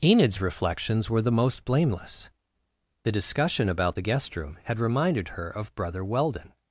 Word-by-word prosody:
Enid's 145 Hz, -, +6 dB
reflections 95 Hz, +5 st, -1 dB
were 115 Hz, 0 st, +3 dB
the 120 Hz, +2 st, +1 dB
most 120 Hz, +2 st, +2 dB
blameless. 95 Hz, -, 0 dB, 0.7 s
The 115 Hz, -, +1 dB
discussion 110 Hz, -, +3 dB
about 90 Hz, 0 st, 0 dB
the -, -, -5 dB
guest 110 Hz, +2 st, -1 dB
room 80 Hz, +1 st, -8 dB
had 120 Hz, -1 st, -3 dB
reminded 125 Hz, -, +1 dB
her 85 Hz, 0 st, -8 dB
of 105 Hz, +1 st, -9 dB
Brother 95 Hz, +2 st, -5 dB
Weldon. 130 Hz, +7 st, -2 dB
110 Hz, 160 wpm, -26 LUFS, 95-130 Hz, 0.7 s, Enid's